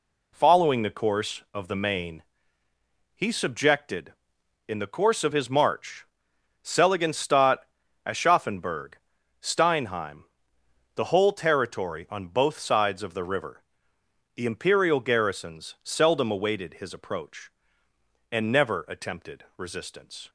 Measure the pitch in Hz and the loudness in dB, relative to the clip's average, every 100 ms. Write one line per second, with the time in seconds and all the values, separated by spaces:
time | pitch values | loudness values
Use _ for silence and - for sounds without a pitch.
0 | _ _ _ - 147 180 160 127 107 - | _ _ _ 2 6 6 4 2 -2 -2
1 | 110 104 107 - _ 104 90 98 101 95 | 0 0 -4 -10 _ -12 -6 -4 -2 -2
2 | 87 82 _ _ _ _ _ _ _ _ | -6 -12 _ _ _ _ _ _ _ _
3 | _ _ 202 - 180 120 143 143 - 90 | _ _ -4 -2 -4 2 2 2 -2 -10
4 | 71 _ _ _ _ _ - 104 101 - | -10 _ _ _ _ _ -8 -6 -6 0
5 | 214 226 156 147 120 139 127 76 - - | 0 2 -2 -2 0 2 2 0 -12 -18
6 | - _ _ _ _ _ - - 180 190 | -20 _ _ _ _ _ -4 4 4 4
7 | 165 147 - 143 135 123 _ _ _ _ | 0 -4 2 4 6 2 _ _ _ _
8 | - 117 165 170 - 98 90 80 69 - | -8 -2 4 4 2 -6 -6 -6 -10 -20
9 | _ _ _ _ - - 165 160 107 90 | _ _ _ _ -6 2 2 2 -4 -8
10 | 76 73 _ _ _ _ _ _ _ - | -10 -14 _ _ _ _ _ _ _ -6
11 | 113 175 196 196 165 143 120 - 90 80 | 0 4 4 2 0 2 0 -4 -6 -6
12 | 78 104 90 98 147 151 - 113 104 92 | -10 -10 -4 0 0 0 0 2 2 -2
13 | 101 92 87 95 76 - _ _ _ _ | -8 -6 -4 -6 -6 -18 _ _ _ _
14 | _ _ _ - 117 113 180 202 180 139 | _ _ _ -6 -6 -2 2 2 2 0
15 | 117 117 104 - 85 80 - - - - | 2 2 2 -2 -12 -14 -18 -16 -10 2
16 | 160 156 117 101 107 107 82 - 92 80 | 2 4 0 0 -2 -4 -8 -12 -14 -14
17 | - 95 76 - - _ _ _ _ _ | -10 -10 -10 -18 -20 _ _ _ _ _
18 | _ _ _ 117 110 135 131 92 78 92 | _ _ _ -4 2 2 2 -2 -6 -10
19 | - 87 - 71 - - 87 90 - - | -10 -10 -14 -18 -20 -14 -12 -10 -12 -18
20 | - - - | -18 -20 -18